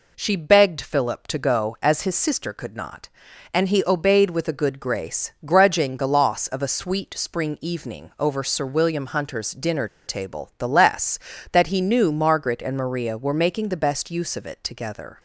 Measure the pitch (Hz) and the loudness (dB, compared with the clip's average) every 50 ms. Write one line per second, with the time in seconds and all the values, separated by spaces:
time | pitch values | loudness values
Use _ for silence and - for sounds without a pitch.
0 | _ _ _ - - - 202 175 156 147 202 202 208 185 170 143 - - - 143 | _ _ _ -6 -2 -2 -2 -2 4 6 8 8 8 6 2 -10 -10 -2 0 0
1 | 123 120 110 - _ - - 143 135 139 123 113 107 110 113 _ - 147 156 - | 0 0 -4 -6 _ -6 -6 -2 0 2 2 2 0 -2 -4 _ 2 2 2 2
2 | - 196 - - - - - - - 113 104 - - 101 110 110 85 62 - - | -2 -4 -4 -2 -2 -2 -2 -4 -6 -8 -8 -8 -10 -10 -8 -10 -10 -10 -12 -18
3 | - - _ _ - - - - - - - 180 190 180 202 196 - 170 185 165 | -20 -20 _ _ -20 -20 -20 -20 -16 -2 0 0 2 4 2 2 4 2 0 2
4 | 160 196 202 202 202 190 170 165 156 - 147 135 151 139 131 139 - 127 117 101 | 4 4 6 6 4 4 2 -2 -2 -2 -2 0 -2 -2 -2 -2 -4 -2 -2 -2
5 | 80 80 - - - - _ _ - 143 165 190 196 196 165 175 147 131 131 127 | -4 -6 -6 -8 -8 -10 _ _ -4 4 6 6 6 6 4 0 -2 -2 -2 -4
6 | 131 135 143 143 139 113 107 - - - 127 131 139 131 - - - 180 190 196 | -2 2 4 4 4 2 0 -2 -6 -6 -4 -4 -4 -4 -4 -6 -4 -4 -4 -4
7 | - _ - - - - - 170 160 151 151 - - 170 175 156 - 127 95 73 | -4 _ -10 -10 -10 -6 -4 -4 -2 -2 -4 -4 -4 -6 -6 -4 -6 -10 -10 -10
8 | 78 - _ - 143 151 135 139 131 - - - 143 131 135 156 165 165 160 147 | -14 -18 _ -2 -2 -2 0 -2 -4 -4 -4 -4 -4 -2 0 2 2 2 0 -2
9 | 135 127 - 151 147 - - 113 104 - - 131 135 170 165 147 117 101 _ _ | -6 -4 -4 -4 -4 -4 -6 -6 -6 -6 -10 -4 -2 -2 0 0 -2 -4 _ _
10 | _ - - 104 95 92 - 76 69 _ _ _ 120 120 135 170 185 - - - | _ -10 -8 -6 -8 -6 -8 -10 -10 _ _ _ -4 2 4 6 6 6 4 0
11 | - - - - - - - - - - - 175 175 160 190 190 185 190 226 254 | -6 -6 -8 -8 -12 -18 -18 -18 -16 2 2 2 2 4 0 0 2 2 4 4
12 | 220 160 151 156 156 160 160 156 143 127 120 - - 127 135 135 131 127 127 127 | 4 2 2 2 2 2 2 2 2 -2 -4 -2 -4 -6 -4 -4 -4 -2 -2 -2
13 | 120 113 110 113 131 139 143 156 165 180 175 220 214 202 190 156 151 143 143 - | -2 -4 -4 -4 -2 -2 0 2 0 0 0 -2 -4 -4 -2 0 0 0 0 -2
14 | - - 170 170 170 - - - - - - _ - - 120 - 120 107 101 - | -6 -6 -6 -6 -4 -4 -6 -8 -8 -10 -14 _ -10 -12 -8 -8 -8 -8 -8 -10
15 | 78 - - - | -14 -16 -16 -18